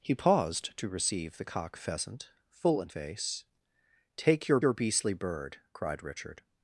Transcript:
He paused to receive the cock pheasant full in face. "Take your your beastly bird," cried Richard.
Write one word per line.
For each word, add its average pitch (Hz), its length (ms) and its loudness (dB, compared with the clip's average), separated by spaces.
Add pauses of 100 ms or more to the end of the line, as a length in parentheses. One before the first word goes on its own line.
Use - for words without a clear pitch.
He 139 140 2
paused 120 600 2
to 107 120 -4
receive 87 480 -2
the - 80 -6
cock - 320 -6
pheasant - 540 -6 (180)
full 156 320 2
in 80 80 -8
face. - 580 -8 (720)
"Take 156 300 4
your 139 140 6
your 131 120 4
beastly 110 420 0
bird," 82 440 -4 (160)
cried 76 300 -4
Richard. 73 400 -10 (200)